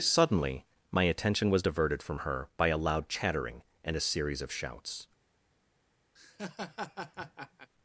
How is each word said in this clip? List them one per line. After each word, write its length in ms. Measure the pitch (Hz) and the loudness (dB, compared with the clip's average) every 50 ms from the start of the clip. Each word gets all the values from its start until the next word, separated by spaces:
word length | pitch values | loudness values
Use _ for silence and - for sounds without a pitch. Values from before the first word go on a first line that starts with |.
Suddenly 640 | - - - 165 165 156 107 85 71 69 65 - - _ _ _ _ _ | 2 4 6 4 6 6 4 2 2 0 -4 -6 -12 _ _ _ _ _
my 120 | - 92 92 | 2 4 4
attention 460 | 87 82 - - 104 104 - 110 104 | 4 2 2 0 0 2 2 4 4
was 120 | 95 92 | 4 4
diverted 440 | - 90 78 82 80 76 76 71 - | 4 2 2 2 2 2 2 -2 -4
from 160 | - 76 71 | -6 -6 -4
her 300 | - 76 69 65 64 - _ - | -2 -4 -4 -4 -6 -10 _ 2
by 100 | 82 82 | 2 2
a 80 | 78 | 4
loud 320 | 80 80 80 76 78 73 - | 2 2 2 0 0 -2 -4
chattering 540 | - - - 95 78 78 64 58 58 60 - _ _ _ | -6 -2 -2 -2 0 -2 -4 -4 -8 -14 -20 _ _ _
and 140 | - 80 80 | -6 -4 -2
a 40 | 78 | -2
series 420 | - - - 85 73 73 71 67 | -2 -2 -2 0 -2 -2 -2 -4
of 100 | 67 65 | -6 -8
shouts. 540 | - - - 65 58 52 _ - - - - _ _ _ _ _ _ _ _ _ _ _ _ _ _ _ _ _ _ _ _ _ _ - - - _ - 208 175 - - 196 147 - - 196 170 _ 208 170 156 _ 196 170 156 _ - 143 - _ _ 135 _ _ _ | -6 -8 -6 -8 -8 -10 _ -12 -12 -12 -14 _ _ _ _ _ _ _ _ _ _ _ _ _ _ _ _ _ _ _ _ _ _ -20 -20 -20 _ -12 -12 -10 -8 -8 -10 -10 -8 -10 -10 -8 _ -12 -12 -12 _ -14 -14 -14 _ -16 -18 -18 _ _ -20 _ _ _